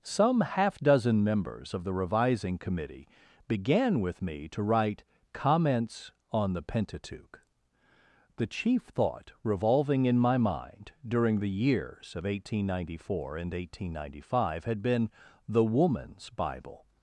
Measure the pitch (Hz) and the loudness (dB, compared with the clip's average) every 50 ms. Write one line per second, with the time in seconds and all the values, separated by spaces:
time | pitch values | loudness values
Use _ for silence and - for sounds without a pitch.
0 | _ - - - 202 247 262 233 185 - - 190 196 202 - - 139 143 143 135 | _ -6 2 2 4 4 4 2 0 0 0 0 0 0 0 2 4 6 6 6
1 | 104 120 110 107 104 104 107 104 87 64 57 58 64 - - 98 85 98 92 92 | 6 4 4 4 4 4 2 0 0 -2 -8 -10 -10 -8 -8 -6 -4 -2 -2 -2
2 | 95 85 107 110 120 127 127 104 - 92 92 87 - 95 92 85 76 69 71 67 | 0 0 2 2 2 2 2 0 0 -4 -4 -4 -4 -4 -4 -4 -4 -8 -10 -16
3 | - _ _ _ - - _ _ - - 113 101 95 127 151 220 269 254 190 120 | -18 _ _ _ -20 -20 _ _ -6 -4 -4 -2 0 2 2 2 2 2 0 0
4 | 95 90 85 - 95 87 78 73 76 80 - - 104 104 113 113 110 107 104 - | 0 -2 -4 -4 -6 -6 -6 -8 -12 -8 -6 -4 0 2 2 2 2 0 -2 -6
5 | _ _ _ _ _ _ - - - 143 151 170 165 143 131 117 117 110 - - | _ _ _ _ _ _ -14 -2 0 2 2 4 2 2 2 0 -2 -4 -8 -18
6 | - - _ _ _ _ - 110 104 95 92 87 - - - 113 101 - - 90 | -20 -20 _ _ _ _ -2 0 0 0 -2 -4 -6 -4 -2 -2 -2 -2 -6 -12
7 | - - - - - _ - - _ _ _ _ _ _ _ _ _ _ _ _ | -12 -12 -16 -16 -18 _ -20 -20 _ _ _ _ _ _ _ _ _ _ _ _
8 | _ _ _ _ _ _ _ - 120 - - - - 226 254 233 - - _ - | _ _ _ _ _ _ _ -6 -6 -4 -4 -2 0 2 2 2 0 -4 _ 2
9 | 113 82 60 - - - - _ - 113 104 90 107 107 123 147 147 139 143 131 | 2 2 0 -6 -16 -20 -20 _ -2 -2 0 2 2 4 4 4 4 2 2 2
10 | 131 123 123 123 120 123 127 131 117 101 82 65 62 - - - 101 - _ _ | 4 4 4 4 4 4 4 4 2 2 0 -2 -8 -12 -18 -20 -20 -20 _ _
11 | - 113 113 120 117 113 110 101 101 101 95 98 117 139 131 95 67 - - - | -6 -2 2 2 4 4 4 2 2 0 0 0 2 2 2 2 0 -4 -12 -18
12 | - - - 87 82 101 101 101 _ - 110 107 101 95 92 92 90 80 82 80 | -20 -12 -10 -4 -2 -2 -2 -4 _ -4 -2 -2 0 0 -2 -2 -4 -6 -8 -12
13 | - - 101 82 69 67 73 82 87 87 87 87 90 85 - - 98 87 80 76 | -6 -4 -4 -4 -4 -6 -8 -6 -6 -6 -6 -6 -8 -10 -10 -10 -8 -8 -6 -8
14 | 73 71 71 73 - _ - 123 110 85 78 85 - 117 117 101 98 123 123 120 | -10 -10 -12 -16 -8 _ -2 0 0 0 -4 -6 -4 -6 -6 -4 -2 0 0 0
15 | 113 107 _ - - - - _ _ - 107 117 113 110 110 131 175 180 123 73 | 0 -2 _ -14 -20 -20 -20 _ _ 0 2 2 4 4 4 2 2 2 2 -2
16 | 65 - 69 - - - - - 87 73 65 64 - - - - _ _ _ _ | -6 -12 -16 -18 -20 -14 -6 -4 -4 -4 -4 -8 -14 -16 -18 -18 _ _ _ _